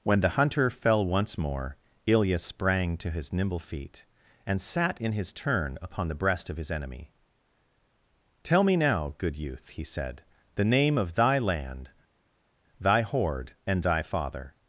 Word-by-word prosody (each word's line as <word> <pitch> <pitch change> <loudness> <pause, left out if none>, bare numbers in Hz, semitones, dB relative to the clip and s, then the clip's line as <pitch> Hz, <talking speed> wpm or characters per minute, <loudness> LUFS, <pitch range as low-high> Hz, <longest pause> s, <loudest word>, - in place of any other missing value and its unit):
When 100 -1 +4
the 95 - +4
Hunter 140 - +3
fell 110 -4 +3
once 100 +5 0
more, 70 -3 -5 0.3
Ilya 105 -5 +4
sprang 95 0 0
to 90 - -6
his 80 -1 -6
nimble 90 -1 -1
feet 75 -4 -12 0.4
and 95 -1 -1
sat 170 - +2
in 115 -1 -2
his 100 -4 -2
turn 70 -2 -2
upon 90 -2 -5
the 75 - -7
breast 95 -2 0
of 75 - -7
his 80 -2 -6
enemy. 70 -6 -8 1.3
"Tell 175 +5 +5
me 195 -2 +4
now, 95 - +2
good 80 -6 -3
youth," 70 -4 -10
he - - -9
said, - - -5 0.3
"the 100 - +2
name 140 +5 +4
of 85 -8 -1
thy 130 +7 +5
land, 70 - -4 0.9
thy 100 +4 +5
horde, 75 - -2 0.2
and 95 -3 0
thy - - +2
father." 65 +2 -6
95 Hz, 165 wpm, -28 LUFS, 75-110 Hz, 1.3 s, Tell